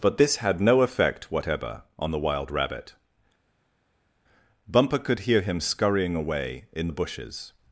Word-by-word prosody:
But - - +2
this 145 0 +5
had 95 -6 0
no 120 +6 +6
effect 125 0 +1
whatever - - -4 0.2
on 80 - -3
the 80 -1 -3
wild 70 -2 -2
rabbit. 70 -2 -4 1.7
Bumper 135 +4 +4
could 125 -6 -2
hear 110 0 +3
him 90 -4 -3
scurrying 95 -1 +1
away 75 -4 -4
in 80 +1 -4
the 85 - -4
bushes. - - -7
95 Hz, 150 wpm, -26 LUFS, 80-120 Hz, 1.7 s, no